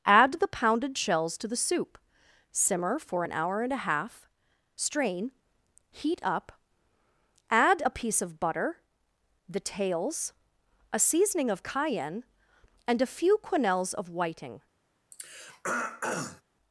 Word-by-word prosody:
Add 220 +7 +9
the 395 +3 +1
pounded 255 - +1
shells 165 0 +1
to 225 - -7
the 240 - -5
soup, 350 +9 0 0.5
simmer 185 +5 +3
for 180 - -4
an 170 - -4
hour 180 +7 -1
and 250 +3 -2
a 275 - -3
half, - - -3 0.5
strain, 245 -6 -1 0.6
heat 325 +4 -3
up, - - -2 1.0
add 390 - +6
a 255 - +2
piece 225 -5 +1
of 170 -6 -8
butter, 175 - -2 0.7
the 200 +3 -4
tails, 195 - -3 0.6
a - - 0
seasoning 335 - +5
of 190 -3 -3
cayenne, 260 - -3 0.6
and 240 +1 +2
a 260 - +4
few 360 - +3
quenelles 235 - 0
of 205 -3 -8
whiting. 170 -2 -6
230 Hz, 120 wpm, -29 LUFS, 180-295 Hz, 1.0 s, Add